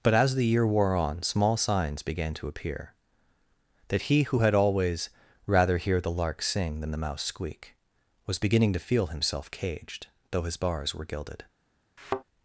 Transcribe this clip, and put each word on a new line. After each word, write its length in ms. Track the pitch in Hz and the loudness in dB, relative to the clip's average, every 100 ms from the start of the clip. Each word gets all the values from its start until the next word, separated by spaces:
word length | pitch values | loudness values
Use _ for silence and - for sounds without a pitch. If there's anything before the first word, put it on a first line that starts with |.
But 100 | 117 | 4
as 200 | 110 135 | 4 2
the 100 | 131 | 2
year 200 | 117 117 | 2 4
wore 300 | 113 104 98 | 4 4 2
on 260 | 92 76 82 | 2 0 -2
small 360 | - 104 104 113 | -4 0 2 0
signs 440 | - 98 78 73 | 0 0 0 -4
began 320 | - 80 80 | -6 -4 -4
to 120 | 76 76 | -4 -8
appear 460 | - 80 71 - _ _ _ _ _ _ _ _ _ _ | -8 -8 -8 -12 _ _ _ _ _ _ _ _ _ _
that 140 | 101 | -4
he 200 | - 143 | 2 2
who 160 | 143 120 | 2 2
had 180 | 110 | 4
always 540 | 101 101 98 90 85 - _ _ _ | 6 4 2 0 -2 -8 _ _ _
"rather 320 | - 98 90 90 | 2 4 6 2
hear 220 | 98 92 | 2 0
the 120 | 87 | 0
lark 300 | 85 82 76 | -2 -2 -4
sing 380 | - 101 85 76 | -4 -2 -2 -4
than 120 | 78 | -4
the 60 | 78 | -4
mouse 240 | 78 69 | -4 -6
squeak" 540 | - - 80 - - _ _ _ _ _ | -8 -6 -8 -8 -20 _ _ _ _ _
was 140 | - 95 | -8 -2
beginning 320 | 104 113 110 | 2 4 4
to 160 | 87 - | 2 0
feel 200 | 123 87 | 0 0
himself 440 | 76 - 71 - | -2 -4 -4 -8
caged, 560 | - 95 78 - - - _ _ | -8 -6 -6 -12 -16 -16 _ _
though 120 | 90 | -2
his 120 | 85 | -2
bars 400 | - 90 80 71 | -2 -2 -2 -4
were 80 | - | -8
gilded. 400 | 80 76 73 - - _ _ _ _ - - 392 _ _ | -8 -8 -8 -12 -18 _ _ _ _ -20 -6 -6 _ _